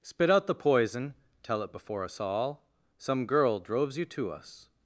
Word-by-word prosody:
Spit 170 0 +1
out 195 0 +6
the 180 - +1
poison.... 125 0 +2 0.3
Tell 110 -3 -2
it - - -8
before 105 -2 -7
us 90 -1 -9
all!... 135 +9 -3 0.3
Some 130 -2 -1
girl 120 -5 +4
droves 130 - -2
you 175 - -1
to - - -5
us?" - - -15
130 Hz, 185 wpm, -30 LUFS, 105-150 Hz, 0.3 s, out